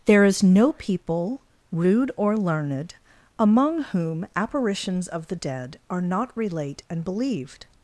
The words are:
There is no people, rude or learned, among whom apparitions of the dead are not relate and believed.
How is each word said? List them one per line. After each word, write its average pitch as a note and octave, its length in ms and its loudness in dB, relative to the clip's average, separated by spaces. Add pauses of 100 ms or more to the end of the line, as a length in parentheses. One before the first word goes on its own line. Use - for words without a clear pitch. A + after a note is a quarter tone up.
There G3+ 200 8
is G3 160 2
no G3+ 320 6
people, F3 680 -6 (300)
rude G3+ 460 2
or G#3 180 0
learned, D#3 600 -4 (420)
among C4+ 460 2
whom E3 420 -4 (100)
apparitions G3 720 -4
of E3 200 -10
the F#3+ 80 -6
dead C3 440 -8 (120)
are F3+ 120 -4
not F#3 340 -4
relate E3 540 -6
and E3 140 -6
believed. F#3+ 640 -6 (180)